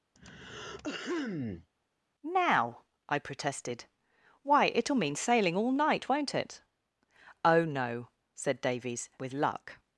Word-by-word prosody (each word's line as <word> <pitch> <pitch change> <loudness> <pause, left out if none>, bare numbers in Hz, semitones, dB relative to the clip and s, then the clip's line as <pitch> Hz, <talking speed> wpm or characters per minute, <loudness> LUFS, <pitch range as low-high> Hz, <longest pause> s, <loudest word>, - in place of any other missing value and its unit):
"Now?" 355 +3 +2 0.3
I - - +1
protested. - - -6 0.6
"Why, 285 0 +6
it'll 255 +5 +1
mean 145 - +1
sailing 210 -4 +3
all 230 +6 +1
night, 295 +1 +2
won't 270 +1 0
it?" - - -4 0.8
"Oh, 165 0 +7
no," 125 -5 -4 0.3
said 135 -3 -2
Davies. 125 -2 -3
"With 130 0 -8
luck." 150 +2 -3
165 Hz, 100 wpm, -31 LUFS, -, 0.8 s, Oh